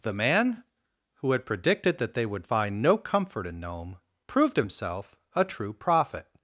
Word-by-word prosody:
The 110 - -4
man 225 - +3 0.5
who 130 -1 0
had 130 - -1
predicted 175 - +1
that - - -3
they 120 -2 0
would 100 -5 -7
find 105 0 0
no 185 - +6
comfort 195 - -2
in 85 -1 -10
Nome 85 +1 -10 0.3
proved 290 0 +3
himself - - -3 0.2
a 190 - +5
true 110 - -8
prophet. 160 +7 +1
120 Hz, 170 wpm, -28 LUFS, -, 0.5 s, no